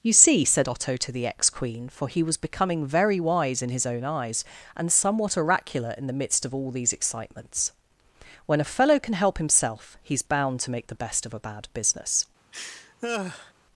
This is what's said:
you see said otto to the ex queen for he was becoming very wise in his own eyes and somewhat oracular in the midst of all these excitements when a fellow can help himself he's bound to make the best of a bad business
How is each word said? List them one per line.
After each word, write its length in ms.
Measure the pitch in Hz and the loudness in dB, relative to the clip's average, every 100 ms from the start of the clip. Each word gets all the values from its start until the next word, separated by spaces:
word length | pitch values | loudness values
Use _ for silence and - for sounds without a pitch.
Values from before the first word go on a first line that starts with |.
you 100 | 226 | 6
see 320 | 214 - 247 | 8 8 8
said 220 | 135 - 131 | 4 2 2
otto 300 | 120 - 127 | -2 -4 -4
to 140 | - | -4
the 160 | 123 120 | -4 -6
ex 240 | - - | 0 0
queen 360 | - 127 113 127 | 0 -6 -6 -12
for 180 | - 139 | -6 -4
he 160 | 175 | 0
was 120 | 165 | 0
becoming 500 | 156 - - 190 165 | -2 -6 -2 -2 0
very 340 | 139 160 214 196 | 0 2 2 2
wise 420 | 160 175 139 123 | 2 2 0 -2
in 80 | 123 | -2
his 160 | 127 | -2
own 180 | 123 120 | -2 -2
eyes 400 | 131 156 117 113 - - - | -4 -4 -4 -6 -8 -18 -16
and 160 | - 170 | -6 2
somewhat 460 | - 196 220 208 - | 2 2 0 0 0
oracular 560 | 156 185 - 135 117 | 2 2 0 -6 -6
in 120 | 113 131 | -6 -6
the 60 | |
midst 300 | 135 135 - | -4 0 -2
of 120 | 127 | -2
all 160 | 135 131 | -6 -6
these 200 | 127 120 | -2 -4
excitements 800 | - - 113 110 - - - - _ _ _ _ _ - - - | -2 -4 -4 -12 -16 -10 -4 -4 _ _ _ _ _ -20 -14 0
when 120 | 147 | 0
a 60 | |
fellow 320 | 147 - 269 294 | 2 2 4 4
can 160 | - | 2
help 240 | 190 196 - | 0 0 0
himself 640 | 156 - 127 110 - - | 2 2 2 -6 -16 -20
he's 220 | - 143 | -4 -4
bound 400 | - 143 139 127 | 0 0 0 -2
to 100 | - | -4
make 160 | 120 - | -6 -8
the 80 | |
best 300 | 117 120 - | -10 -4 -4
of 80 | 113 | -6
a 60 | 110 | -10
bad 280 | 107 107 - | -10 -12 -12
business 540 | - 107 - - - - _ _ - - - - _ 233 226 185 - - _ _ | -2 -2 -2 -2 -2 -2 _ _ -16 -14 -16 -20 _ -4 -4 -4 -10 -20 _ _